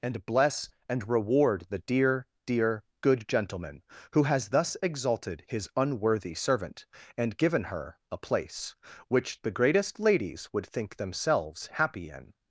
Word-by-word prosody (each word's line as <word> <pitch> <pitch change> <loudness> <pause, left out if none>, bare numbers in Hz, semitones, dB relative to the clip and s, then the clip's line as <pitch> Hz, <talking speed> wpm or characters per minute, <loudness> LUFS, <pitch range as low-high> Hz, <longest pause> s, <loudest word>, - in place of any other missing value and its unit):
And 120 -2 -5
bless 135 +4 +3 0.2
and 125 -4 -3
reward 115 -5 +3
the 100 - -4
dear, 130 +7 +2 0.2
dear, 115 -3 +1 0.2
good 130 -6 +3
gentleman, 85 -9 -3 0.3
who 150 - +6
has 135 -6 +1
thus 165 - +2
exalted 135 -10 -2
his 105 -9 -5
unworthy 110 - +1
servant, - - -1 0.3
and 115 -3 -2
given 165 +1 +2
her - - -9
a - - -7
place, - - -4 0.3
which - - 0
the - - -2
greatest 195 +14 +3
ladies 210 -4 +2
would 105 - -3
think 110 -5 -7
themselves 90 -4 -1
happy 115 - -1
in! - - -17
120 Hz, 145 wpm, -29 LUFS, 105-135 Hz, 0.3 s, who